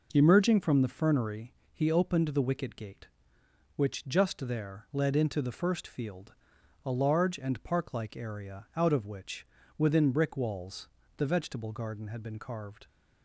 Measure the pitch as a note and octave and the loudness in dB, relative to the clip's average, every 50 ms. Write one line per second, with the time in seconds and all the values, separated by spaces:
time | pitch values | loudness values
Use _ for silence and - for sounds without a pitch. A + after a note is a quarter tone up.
0 | _ _ - C#3+ D3 D#3+ F3+ G#3 G3 A#3 A3 G3+ - - C#3+ C#3 C3 B2 - - | _ _ 4 6 8 10 8 8 8 6 4 4 4 2 2 4 2 0 -2 -2
1 | D#3+ D#3 D3+ C3 A2+ G#2+ G#2+ G#2+ A2+ B2 _ _ _ _ _ - D#3 D#3 D#3 F3 | 0 2 2 2 0 -4 -6 -8 -10 -14 _ _ _ _ _ -2 -2 2 2 2
2 | F3+ - F3 E3 E3 D#3 C3+ C#3+ B2+ B2+ C3+ - - A#2+ - - A2 G2 G2 _ | 0 2 2 0 0 2 0 0 0 0 -2 -4 -6 -10 -8 -12 -14 -14 -14 _
3 | - - _ _ _ _ _ _ _ _ _ _ _ _ _ - C#3+ C3+ - - | -20 -20 _ _ _ _ _ _ _ _ _ _ _ _ _ 0 0 0 0 -6
4 | - C3+ B2+ F3+ G3 F3+ - - C#3 B2 B2 A2+ G#2 G2 G2 G2+ - _ - C#3 | -10 -2 2 2 2 2 0 -8 -6 -6 -4 -6 -6 -10 -12 -14 -16 _ -2 0
5 | C#3 C#3 C#3 D3+ D#3 D3 - D#3 C3 B2 A#2 - - F3+ F3+ - - - - - | 0 2 2 2 2 2 0 -2 -4 -4 -6 -4 -4 -4 -4 -4 -8 -12 -10 -8
6 | A#2 G#2+ F#2 F#2 G2 - - _ _ _ _ _ _ _ _ _ _ C3 B2+ B2 | -8 -8 -10 -14 -18 -20 -20 _ _ _ _ _ _ _ _ _ _ -4 -2 0
7 | C#3 C#3+ D3+ E3+ F3+ F#3 F3+ - C3 C3 C3 - _ - E3+ F3 E3 - - A#2 | 2 2 2 2 2 0 -2 -4 -4 -4 -4 -4 _ -2 -2 -2 -2 -4 -6 -6
8 | A2 A2 - C3 A#2+ A2 G#2+ G#2 G2+ F#2+ G2 G2 G#2 _ _ D#3+ E3+ E3+ D3+ B2+ | -6 -6 -8 -10 -8 -8 -8 -8 -10 -10 -12 -14 -16 _ _ 2 2 4 4 2
9 | G2+ G2+ G#2 F#2+ F2+ - - - - _ _ _ - _ _ - D#3 D3+ D3 D#3+ | 0 -4 -12 -12 -12 -12 -14 -14 -14 _ _ _ -20 _ _ 0 2 4 4 6
10 | D3+ C#3 B2 D3 D#3+ C#3+ - C#3 B2+ A2+ G#2 F#2 F2 F#2+ - - - _ _ _ | 4 4 4 2 0 0 0 -4 -4 -4 -4 -6 -10 -12 -12 -14 -16 _ _ _
11 | _ _ _ - D3 C3+ E3+ F3 D3+ - - A#2+ A2 A2 G#2+ A#2 A2+ A2 A2 G#2 | _ _ _ -4 -2 0 0 -2 -2 -4 -8 -8 -8 -8 -6 -6 -6 -6 -6 -8
12 | G#2+ G#2 A#2 A#2 G#2+ A2+ A2 G#2+ - - A#2+ A2 G#2 G2+ G2+ - - _ _ _ | -8 -8 -8 -8 -8 -10 -10 -10 -10 -10 -10 -8 -8 -12 -14 -16 -20 _ _ _
13 | _ _ _ _ | _ _ _ _